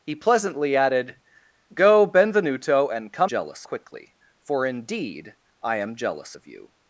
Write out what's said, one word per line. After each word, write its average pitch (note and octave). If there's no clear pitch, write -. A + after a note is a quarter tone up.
He D3+
pleasantly D3+
added: C3
"Go, G#3
Benvenuto, D#3+
and A2
come -
jealous F2+
quickly, -
for C3+
indeed A#2
I A2+
am G#2+
jealous F2
of C#2+
you." G1+